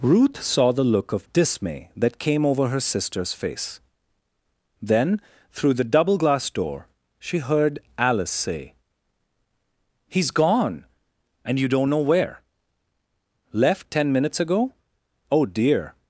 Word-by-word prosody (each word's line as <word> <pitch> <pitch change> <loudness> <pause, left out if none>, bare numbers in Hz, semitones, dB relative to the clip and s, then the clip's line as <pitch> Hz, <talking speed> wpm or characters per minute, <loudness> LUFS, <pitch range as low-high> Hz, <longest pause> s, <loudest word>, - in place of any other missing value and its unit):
Ruth 210 - +4
saw 125 -2 +3
the 135 +2 +1
look 110 -5 +1
of 105 - -5
dismay 95 - -1
that 120 - 0
came 150 -1 0
over 140 -2 +2
her 135 +2 -1
sister's 95 -6 -2
face. - - -7 1.0
Then 130 - +1 0.3
through 145 -2 +1
the 130 0 0
double 160 - +3
glass 145 -6 +2
door 70 -1 -6 0.3
she 175 - -4
heard 150 0 0 0.2
Alice 120 -8 +1
say: - - -4 1.3
"He's 185 -8 0
gone! 155 +1 +1 0.6
And 125 +3 -1
you 135 - +2
don't 135 +1 +1
know 150 +2 +2
where? 160 +5 +1 1.1
Left 130 - +1
ten 150 -2 +1
minutes 135 +3 +1
ago? 190 +10 0 0.6
Oh - - +4
dear!" - - 0
140 Hz, 130 wpm, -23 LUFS, 120-155 Hz, 1.3 s, Ruth